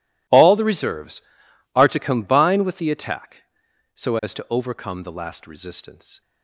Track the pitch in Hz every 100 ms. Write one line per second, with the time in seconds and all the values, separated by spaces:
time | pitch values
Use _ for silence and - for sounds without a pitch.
0 | _ _ _ 127 165 202 220 196 120 80
1 | 76 - _ _ _ _ _ 127 139 135
2 | - 127 95 135 165 196 190 - 156 151
3 | - 82 - _ _ _ _ _ _ -
4 | 131 113 107 - - 120 123 120 101 92
5 | 87 85 85 - - 78 90 - - 80
6 | - - _ _